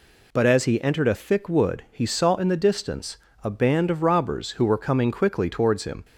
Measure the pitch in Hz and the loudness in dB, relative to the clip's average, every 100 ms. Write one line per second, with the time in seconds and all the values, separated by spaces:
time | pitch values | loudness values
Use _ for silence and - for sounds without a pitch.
0 | _ _ _ 123 120 127 127 113 135 151 | _ _ _ 2 4 4 2 0 0 0
1 | 127 101 - 202 202 165 95 87 - - | 0 -2 -2 -4 0 0 0 -2 -14 -6
2 | 117 - 170 185 185 175 202 202 - 69 | -4 0 0 2 0 2 0 0 -8 -10
3 | - - _ _ 110 104 127 156 175 160 | -12 -18 _ _ -8 0 2 2 0 0
4 | 160 175 120 67 - - 113 107 - 131 | 2 2 0 -6 -8 0 2 2 0 0
5 | 120 - 196 - 87 - 113 104 - - | 0 0 -2 0 -4 0 0 0 -4 -12
6 | - | -14